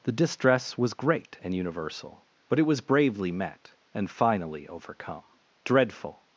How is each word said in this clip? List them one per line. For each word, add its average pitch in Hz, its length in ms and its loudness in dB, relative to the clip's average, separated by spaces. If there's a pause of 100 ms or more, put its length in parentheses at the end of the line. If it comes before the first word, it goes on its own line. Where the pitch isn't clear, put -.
The - 80 0
distress 127 680 2
was 120 160 0
great - 460 -2
and 92 140 -4
universal, 82 680 -8 (220)
but 127 120 2
it 156 80 4
was 143 140 0
bravely 113 500 2
met, 90 420 -8 (200)
and 101 140 -4
finally 87 600 0
overcome. - 560 -14 (400)
Dreadful 123 600 0 (120)